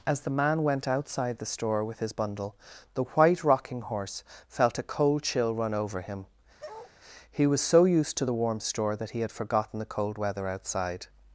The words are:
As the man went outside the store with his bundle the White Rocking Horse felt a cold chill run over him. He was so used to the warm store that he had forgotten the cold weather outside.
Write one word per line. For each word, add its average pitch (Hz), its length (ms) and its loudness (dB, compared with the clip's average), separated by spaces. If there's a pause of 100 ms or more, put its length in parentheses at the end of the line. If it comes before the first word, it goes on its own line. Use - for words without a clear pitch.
As 147 140 0
the 143 100 -4
man 151 320 0
went 139 240 0
outside 127 500 -2
the - 80 -10
store 107 380 -2
with 110 160 -8
his 110 120 -2
bundle 104 460 -4 (380)
the 131 100 -2
White 165 400 4
Rocking 131 380 2
Horse 104 420 -6 (240)
felt - 320 2
a - 40 -6
cold 147 400 0
chill 117 300 0
run 110 200 -2
over 104 260 -2
him. 98 260 -8 (1040)
He 143 160 0
was 143 140 2
so 170 240 8
used 170 320 4
to 139 100 -2
the 123 100 0
warm 113 260 0
store 107 360 -2
that 110 140 -8
he 117 120 -4
had 110 100 -4
forgotten 107 480 -2
the 110 60 -6
cold 107 320 -4
weather 101 280 -2
outside. 92 640 -4 (260)